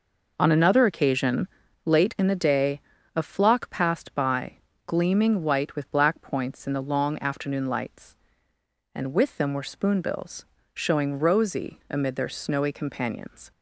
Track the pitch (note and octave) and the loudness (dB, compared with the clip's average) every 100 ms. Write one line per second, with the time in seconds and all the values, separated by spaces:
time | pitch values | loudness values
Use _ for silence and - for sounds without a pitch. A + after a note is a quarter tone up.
0 | _ _ _ - D#3+ D#3+ E3+ A3+ A#3 - | _ _ _ 2 4 6 6 4 2 2
1 | C#3 C3 C3 C3 F#3 _ _ _ - E3 | 0 2 0 -2 -4 _ _ _ 2 2
2 | G#3 - F#3+ F#3+ D3+ C#3 C#3 C#3+ _ _ | 2 0 0 2 2 2 0 -2 _ _
3 | _ - - - G3+ A#3+ - - E3+ E3+ | _ -6 -6 2 4 4 -2 -2 0 0
4 | - - C3 B2+ - - _ _ - E3+ | -6 -2 0 -2 -4 -16 _ _ -4 0
5 | F3 G3 A3 G#3 D#3 C#3 C#3+ - C3+ D3 | 2 2 2 0 0 0 -2 -8 -4 2
6 | D3 - - C3+ C3 - - C#3 C3+ C#3+ | 2 0 -6 -4 -4 -6 -6 -6 -2 0
7 | C#3+ D3+ C#3 C#3 C#3 C#3 C3 A#2 A2+ _ | 0 -2 -6 -6 -6 -4 -2 -4 -6 _
8 | - _ _ _ _ _ _ _ _ - | -20 _ _ _ _ _ _ _ _ -8
9 | C3+ D3+ C4+ - C#3+ C#3 - - G3 G3+ | -4 0 0 0 -2 -2 -8 -4 0 0
10 | - - - - _ _ _ - - D#3 | -2 -6 -10 -16 _ _ _ -8 0 0
11 | C#3+ C#3 D#3+ G3+ G#3+ - - - _ C#3+ | 0 0 2 2 0 -4 -8 -12 _ -2
12 | C3+ C3 C3+ - - C#3+ C#3+ - D3 - | -2 -2 -6 -6 -4 0 -2 -2 -8 -4
13 | A#2+ - - - - _ | -4 -4 -12 -18 -20 _